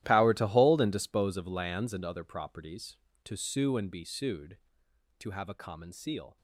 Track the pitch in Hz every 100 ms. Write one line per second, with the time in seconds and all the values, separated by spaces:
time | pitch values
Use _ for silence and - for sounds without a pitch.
0 | - 110 113 107 110 117 139 160 110 98
1 | - 107 98 92 87 90 87 90 120 98
2 | 87 87 82 85 78 - 80 95 - _
3 | _ _ - 101 - 139 139 123 98 90
4 | 82 - 139 87 73 - _ _ _ _
5 | _ _ 110 98 98 98 - 82 85 -
6 | 151 143 71 _